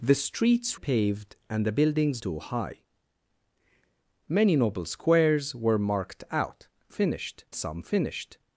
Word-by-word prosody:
The 140 +4 +6
streets 235 - +2
paved, 105 -5 -2
and 110 0 -1
the 110 - +1
buildings 150 -2 +2
too 80 -9 -5
high. - - -6 1.5
Many 200 +2 +4
noble 105 - +1
squares 155 - +3
were 115 -2 +2
marked 100 -2 -3
out, - - -3 0.2
finished - - -3
some 85 +3 -3
finished. - - -3
125 Hz, 120 wpm, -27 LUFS, 105-155 Hz, 1.5 s, The